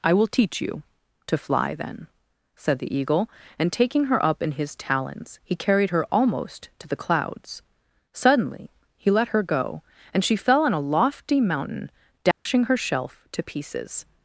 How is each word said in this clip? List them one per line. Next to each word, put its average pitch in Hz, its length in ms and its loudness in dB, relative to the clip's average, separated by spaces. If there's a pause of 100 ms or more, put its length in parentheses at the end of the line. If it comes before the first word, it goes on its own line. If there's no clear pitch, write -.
"I 165 100 6
will 208 140 4
teach - 340 0
you - 200 -6 (460)
to 156 100 0
fly - 380 -2
then," - 320 -10 (480)
said 135 240 0
the - 160 -6
Eagle; 151 340 0 (300)
and 170 140 0
taking 254 320 2
her 262 200 2
up 156 160 0
in 151 120 -2
his 147 240 -6
talons - 680 -6
he - 140 -2
carried 196 340 2
her 165 140 0
almost - 720 0
to - 80 -18
the - 100 -4
clouds - 680 -4 (500)
suddenly - 580 2 (260)
he - 140 0
let 220 180 2
her 214 140 0
go, 156 400 -2 (320)
and 190 80 2
she 220 140 0
fell 269 260 4
on 269 100 2
a 151 80 0
lofty 196 600 0
mountain, 147 500 -2 (320)
dashing - 420 0
her 254 140 2
shelf - 560 -6
to - 100 -6
pieces. - 600 -8 (200)